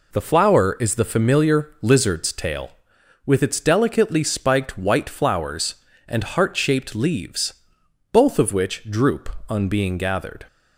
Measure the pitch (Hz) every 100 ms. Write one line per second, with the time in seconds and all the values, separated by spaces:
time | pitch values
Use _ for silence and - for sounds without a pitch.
0 | _ - - 160 208 160 95 - 110 -
1 | 110 117 113 143 156 151 147 _ 107 131
2 | 117 80 - - - 71 65 _ _ _
3 | _ _ - 135 143 - - 180 226 226
4 | 214 156 151 - 131 135 135 - 92 131
5 | - - 139 92 73 78 - - _ _
6 | - 117 - - 196 - - 135 - 107
7 | 147 135 76 - - - _ _ _ _
8 | _ 220 277 - 117 98 92 - 110 104
9 | 131 78 - - - 107 95 104 95 90
10 | 92 95 - - - _ _